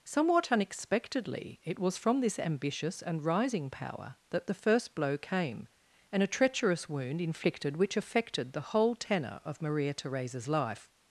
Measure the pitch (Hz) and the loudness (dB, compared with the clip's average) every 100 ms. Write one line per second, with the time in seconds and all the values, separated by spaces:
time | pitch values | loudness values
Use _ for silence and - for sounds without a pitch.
0 | - - 320 339 330 226 196 - - 214 | -2 2 4 4 4 2 2 -6 0 0
1 | - 269 185 - - 120 156 185 180 - | 0 -4 -4 -6 -8 -10 -6 0 0 2
2 | 226 262 240 - 165 143 143 - 151 - | 2 2 2 0 -2 0 -2 -2 -4 -4
3 | - 165 151 175 262 220 135 - 131 - | -4 -2 0 0 0 -2 -4 -8 -8 -8
4 | - - _ 180 - 190 214 233 - - | -12 -14 _ -4 -4 0 4 4 2 -2
5 | 143 143 - 190 156 - - _ _ _ | -2 -2 -2 -2 -2 -6 -14 _ _ _
6 | _ 196 196 - 262 262 220 170 - 143 | _ 0 2 4 2 4 2 0 -2 -4
7 | 127 165 170 156 180 - 143 151 202 214 | -2 -2 -2 2 0 2 -4 0 0 0
8 | - 233 226 - 127 151 - 220 226 240 | 0 0 0 -4 -4 -6 0 4 4 2
9 | - 196 127 87 - 147 156 151 143 139 | 0 0 0 -6 -8 -4 -2 0 0 -2
10 | 139 131 127 127 127 156 120 101 - _ | -4 -4 -4 -6 0 0 0 -4 -12 _
11 | _ | _